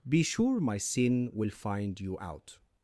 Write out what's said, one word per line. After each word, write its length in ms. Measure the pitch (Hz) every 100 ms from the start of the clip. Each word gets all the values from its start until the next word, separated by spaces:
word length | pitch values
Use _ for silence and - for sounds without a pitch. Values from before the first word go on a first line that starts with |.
| 127
Be 160 | 156
sure 360 | 156 - 240 254
my 180 | 139 101
sin 520 | - 127 123 123 123
will 180 | 104 107
find 480 | - 107 101 101 95
you 200 | 95 92
out." 420 | 90 76 - - _ _